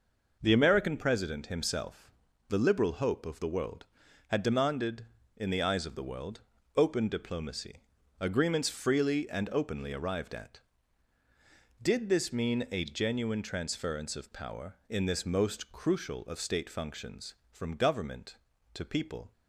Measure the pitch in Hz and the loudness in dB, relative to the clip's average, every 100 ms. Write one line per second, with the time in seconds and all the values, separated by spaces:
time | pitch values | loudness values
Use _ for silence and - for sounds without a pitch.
0 | _ _ _ _ 107 113 151 202 175 151 | _ _ _ _ 6 8 8 6 4 0
1 | 139 117 87 76 73 87 78 85 50 - | 2 2 0 -6 -4 -4 -2 -2 -6 -12
2 | - _ _ _ _ 98 143 202 95 80 | -20 _ _ _ _ 4 4 4 2 2
3 | 131 - 82 76 82 90 65 - - _ | -2 -2 -6 -6 -2 -2 -4 -8 -20 _
4 | _ - _ 110 117 123 139 147 117 113 | _ -20 _ 0 2 2 2 0 -4 -6
5 | - _ _ _ 98 92 90 95 80 65 | -16 _ _ _ -2 2 2 2 -2 -8
6 | 65 64 78 113 _ _ _ - 156 131 | -8 -8 -8 -10 _ _ _ 2 4 4
7 | 110 85 - 87 78 - - - _ _ | 0 0 -4 -6 -6 -8 -12 -16 _ _
8 | _ _ 92 101 170 160 156 - 127 139 | _ _ 0 2 2 2 -2 -2 2 2
9 | 143 143 - 98 101 143 151 73 69 69 | 2 0 -2 -4 0 -2 -2 -6 -6 -4
10 | 85 92 - 60 53 - _ _ _ _ | -2 -4 -6 -10 -12 -20 _ _ _ _
11 | _ _ _ _ _ - _ _ 127 240 | _ _ _ _ _ -20 _ _ 0 0
12 | 208 180 - 120 120 120 120 95 78 - | 2 0 2 0 2 0 0 -2 -2 0
13 | 107 123 113 107 98 92 82 - 87 76 | 0 0 0 -2 -2 -4 -4 -4 -4 -4
14 | 78 76 - - 65 55 85 - _ 110 | -6 -8 -10 -12 -10 -10 -12 -14 _ 0
15 | 92 87 87 92 104 - - - 156 185 | 2 0 0 2 2 0 -12 -4 0 0
16 | - 65 - - - 87 76 - 78 - | -2 -8 -8 -8 -2 -2 -2 -6 -6 -8
17 | - - - - _ - 82 80 135 135 | -12 -12 -16 -16 _ -10 -8 2 2 2
18 | 76 62 - - _ _ _ - 85 156 | -6 -8 -14 -20 _ _ _ -10 -4 -4
19 | 156 62 - _ | -4 -10 -12 _